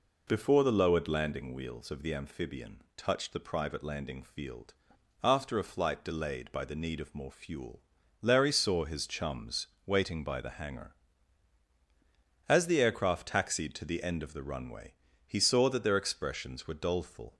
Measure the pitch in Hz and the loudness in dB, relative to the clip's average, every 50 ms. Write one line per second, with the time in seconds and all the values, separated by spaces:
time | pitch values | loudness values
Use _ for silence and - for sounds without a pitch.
0 | _ _ _ _ _ - 113 104 - - 143 143 139 131 110 98 92 90 87 85 | _ _ _ _ _ -2 -2 0 6 6 6 8 8 6 6 8 8 8 6 6
1 | 80 - 78 78 78 76 73 67 65 64 64 65 65 62 60 58 - - - 67 | 4 2 0 2 0 0 -2 -6 -8 -8 -8 -8 -8 -8 -10 -12 -10 -10 -10 -6
2 | 76 80 76 71 69 - - - 87 71 71 65 58 53 50 - - _ _ - | -4 -4 -4 -4 -6 -10 -6 -6 -6 -6 -4 -10 -12 -12 -16 -18 -20 _ _ -6
3 | - - 95 - - - - - - - - 82 76 73 69 - - 76 73 71 | -2 -2 -2 -2 -2 -6 -8 -8 -6 -2 -2 -2 -2 -2 -4 -6 -6 -6 -6 -6
4 | 69 67 65 65 - - _ - 71 65 60 58 57 - _ _ _ _ - _ | -6 -8 -10 -12 -14 -12 _ -8 -8 -8 -10 -12 -16 -20 _ _ _ _ -20 _
5 | _ _ _ _ - 117 131 139 135 - 123 107 90 - - - 87 78 71 - | _ _ _ _ 2 4 4 4 2 -2 -2 -2 -2 -2 -2 0 0 0 0 -2
6 | - 90 82 80 80 73 69 62 62 - - 67 67 67 76 78 82 82 80 73 | -4 -6 -4 -2 -2 -4 -4 -6 -8 -8 -6 -6 -6 -4 -4 -4 -4 -4 -4 -6
7 | 73 69 - 73 67 67 - - - - 82 69 64 60 - - _ _ _ _ | -8 -10 -10 -10 -10 -10 -12 -16 -12 -10 -10 -8 -8 -12 -14 -16 _ _ _ _
8 | _ _ _ _ - 113 123 131 139 147 139 - - 107 92 85 78 71 78 71 | _ _ _ _ 4 6 6 6 6 4 2 2 2 2 2 2 0 -2 -4 -6
9 | - - - - 87 78 69 58 55 57 - - - _ _ _ _ - 98 98 | -6 -8 -6 -4 -4 -4 -4 -6 -8 -8 -8 -8 -8 _ _ _ _ 2 2 2
10 | 92 - 82 80 71 73 67 64 - 62 - - 78 73 65 58 - - _ _ | 2 2 -4 -6 -4 -4 -4 -4 -6 -8 -8 -8 -8 -8 -8 -10 -12 -16 _ _
11 | _ _ _ _ _ _ _ _ _ _ _ _ _ _ _ _ _ _ _ _ | _ _ _ _ _ _ _ _ _ _ _ _ _ _ _ _ _ _ _ _
12 | _ _ _ _ _ _ _ _ _ - 135 175 175 165 175 147 123 113 107 - | _ _ _ _ _ _ _ _ _ 4 4 4 6 4 4 6 6 4 4 2
13 | 101 92 87 - - - - 101 95 - - - 80 71 - - - 73 85 76 | 2 2 2 0 -4 0 0 0 0 0 -2 -4 -4 -6 -6 -10 -6 -4 -4 -2
14 | - 90 87 82 76 73 - 73 67 69 69 64 64 62 57 53 57 - _ _ | -2 -2 -4 -4 -6 -6 -10 -10 -8 -6 -8 -8 -8 -10 -12 -14 -16 -18 _ _
15 | _ _ _ _ _ _ - 104 - - - 123 127 135 131 123 - 110 98 98 | _ _ _ _ _ _ 0 2 2 4 6 6 4 4 2 2 2 4 2 4
16 | - - - _ - 69 69 - - 69 64 64 - - 78 73 - 87 90 90 | 2 -2 -4 _ -4 -4 -4 -6 -8 -10 -10 -10 -8 -10 -8 -4 -2 0 0 0
17 | 80 - - - 57 55 _ | -2 -6 -12 -14 -14 -14 _